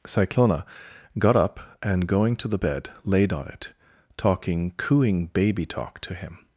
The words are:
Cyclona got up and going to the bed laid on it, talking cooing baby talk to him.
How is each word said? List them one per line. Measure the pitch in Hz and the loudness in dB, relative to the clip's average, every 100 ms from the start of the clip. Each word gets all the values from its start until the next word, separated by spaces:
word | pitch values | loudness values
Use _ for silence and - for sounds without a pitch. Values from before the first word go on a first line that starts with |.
Cyclona | - - 95 123 120 76 - - - - - 110 | -4 0 0 4 2 2 -4 -20 -20 -20 -12 0
got | 107 | 4
up | 117 90 - - - | 4 2 -2 -20 -8
and | 104 92 90 | -2 0 2
going | 98 110 120 | 2 2 0
to | 113 | -2
the | |
bed | 101 85 69 - - | -2 -2 -2 -8 -12
laid | - 95 98 | 0 2 2
on | 80 71 | 0 -8
it, | - - _ _ _ _ - | -14 -16 _ _ _ _ -2
talking | 107 92 - 85 87 - | 0 0 -2 -2 -4 -6
cooing | - 143 123 90 85 | 0 2 2 0 -2
baby | - 101 95 80 | 0 0 0 -4
talk | - 58 - | -6 -10 -12
to | - | -14
him. | 90 - 82 _ | -12 -12 -16 _